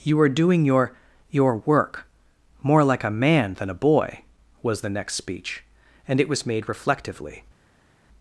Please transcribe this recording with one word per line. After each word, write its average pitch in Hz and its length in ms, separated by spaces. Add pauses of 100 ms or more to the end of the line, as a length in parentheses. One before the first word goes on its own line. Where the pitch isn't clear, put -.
"You 151 180
are 147 80
doing 165 360
your 131 280 (360)
your 135 280
work 135 520 (560)
more 151 220
like 131 180
a 110 80
man 117 440
than 98 140
a 90 120
boy," 139 400 (420)
was 110 160
the 107 100
next 101 260
speech, - 520 (420)
and 135 140
it 135 80
was 143 160
made 113 260
reflectively. - 760 (760)